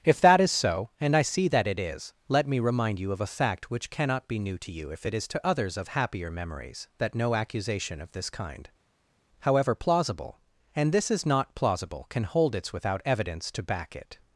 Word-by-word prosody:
If 155 - +6
that 185 0 +11
is 190 - +5
so, 95 +5 +1
and 150 0 +3
I 155 - +8
see 185 +5 +2
that 130 -9 +3
it 100 -1 -2
is, 100 - -6
let 140 +1 +3
me 135 -2 +1
remind 115 -4 +1
you 95 +1 -4
of 100 - -4
a 105 - -1
fact 110 -3 -2
which 120 0 -5
cannot 130 -4 -1
be 115 -3 -3
new 100 -3 -4
to 95 - -11
you 80 -4 -10
if 80 - -11
it 115 - -2
is 110 -2 -2
to - - -4
others 100 - 0
of - - -7
happier 85 -1 -2
memories, 85 -4 -9
that - - -2
no 115 0 +1
accusation 105 -7 -3
of 85 - -14
this 95 - -6
kind, - - -10 0.7
however 135 -3 +3
plausible 170 -2 0 0.4
and 150 0 +2
this 210 +3 +3
is 190 -6 +1
not 135 -3 +1
plausible - - -2
can 120 - -2
hold 155 - +2
its 95 - -6
without 95 0 -3
evidence 110 - -2
to - - -5
back - - -5
it. - - -15
115 Hz, 215 wpm, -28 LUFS, 95-145 Hz, 0.7 s, that